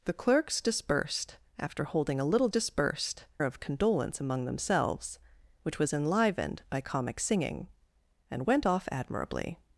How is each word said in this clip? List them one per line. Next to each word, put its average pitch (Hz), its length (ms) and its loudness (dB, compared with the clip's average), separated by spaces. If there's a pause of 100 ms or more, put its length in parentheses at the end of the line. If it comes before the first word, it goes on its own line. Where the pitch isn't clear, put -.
The 175 80 0
clerks - 480 2
dispersed - 760 0 (220)
after - 240 -4
holding 143 360 0
a 135 60 2
little 226 240 4
dispersed - 760 -2 (160)
of 131 180 -2
condolence 160 600 0
among 131 240 -2
themselves, - 760 0 (440)
which - 160 -6
was 151 160 0
enlivened 165 760 0
by 135 120 -2
comic 127 380 -4
singing, 180 500 -2 (600)
and 131 160 -4
went 277 200 4
off 185 240 2
admirably. - 720 -4 (160)